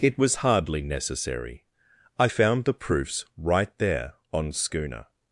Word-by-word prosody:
It 135 -2 +4
was 135 0 +3
hardly 80 - +3
necessary. 65 -4 -5 0.5
I 125 -1 +5
found 115 +3 +3
the - - +3
proofs 70 - -2
right 90 +5 +1
there - - -1 0.2
on 75 -1 -2
schooner." 75 -7 -3
80 Hz, 135 wpm, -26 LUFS, 75-120 Hz, 0.5 s, I